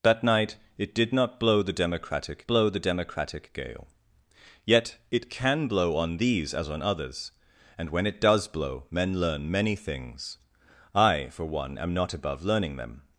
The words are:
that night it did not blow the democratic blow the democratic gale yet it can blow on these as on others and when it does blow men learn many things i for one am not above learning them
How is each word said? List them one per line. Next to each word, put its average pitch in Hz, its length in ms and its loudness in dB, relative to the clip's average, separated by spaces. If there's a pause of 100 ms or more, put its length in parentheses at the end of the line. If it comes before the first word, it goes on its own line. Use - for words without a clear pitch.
that 113 200 6
night 110 320 2 (220)
it 107 180 -6
did 113 180 2
not 127 260 0
blow 110 220 4
the 95 120 -2
democratic 82 760 -4
blow 113 220 4
the 98 120 -2
democratic 85 720 -6
gale 62 340 -10 (760)
yet 113 320 4 (140)
it - 180 -2
can 135 380 -2
blow 87 300 2
on 82 200 0
these 98 360 0
as 76 160 -4
on 76 120 -6
others 78 500 -4 (460)
and 82 140 -6
when 87 160 0
it 104 140 -4
does 107 260 6
blow 67 440 -6
men 92 300 0
learn 78 300 -2
many 104 240 0
things 65 640 -10 (560)
i 87 360 4
for 82 140 -8
one 71 340 -4
am 87 140 -2
not 90 200 0
above 71 300 -6
learning 95 340 0
them 60 260 -12 (160)